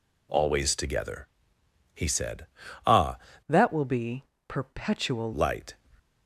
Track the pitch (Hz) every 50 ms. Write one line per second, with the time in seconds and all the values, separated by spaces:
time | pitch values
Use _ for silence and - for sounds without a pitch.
0 | _ _ _ _ _ _ - 73 76 73 71 71 69 67 - - - 69 71 53
1 | 50 - 50 - - _ _ _ _ _ _ _ _ _ _ _ _ _ _ -
2 | 113 - - - - 58 55 - - _ _ - - - - - _ - 117 98
3 | 76 65 64 - - - - - _ - 139 180 240 233 - 156 139 123 131 120
4 | 117 117 120 131 _ _ _ _ _ - - 143 131 _ _ - - - 214 -
5 | - - 131 113 113 113 110 73 82 69 58 50 - - - _ _ _ - -
6 | _ _ _ _ _